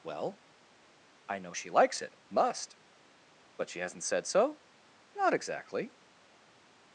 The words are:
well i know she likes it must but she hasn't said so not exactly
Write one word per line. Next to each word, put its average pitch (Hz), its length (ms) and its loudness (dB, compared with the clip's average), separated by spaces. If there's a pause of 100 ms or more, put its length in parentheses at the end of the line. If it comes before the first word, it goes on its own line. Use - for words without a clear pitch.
well 85 380 -6 (880)
i 101 100 -2
know 90 160 -12
she - 180 -10
likes 196 320 6
it - 160 -12 (100)
must - 480 0 (800)
but - 120 -4
she 87 100 -10
hasn't 87 260 -6
said 90 220 0
so 262 360 2 (520)
not 381 200 2
exactly - 640 -6 (960)